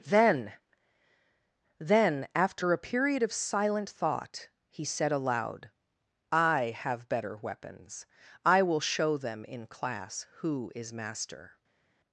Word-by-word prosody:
Then 200 - +5 1.2
then, 160 -5 +4
after 180 0 +2
a - - +2
period 270 +4 +1
of 225 - +1
silent 210 -2 0
thought, 465 -1 -4 0.2
he 155 - -9
said 150 +1 0
aloud: 130 -5 -2 0.6
"I 160 -7 +4
have 120 +1 -5
better 110 -2 -3
weapons. 105 - -11 0.4
I 190 +1 +8
will 165 -5 +2
show 155 0 +1
them 115 -6 -7
in 120 -3 -12
class - - -7
who 140 -8 -4
is 115 -1 -9
master." 110 -2 -8
155 Hz, 120 wpm, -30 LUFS, 120-200 Hz, 1.2 s, I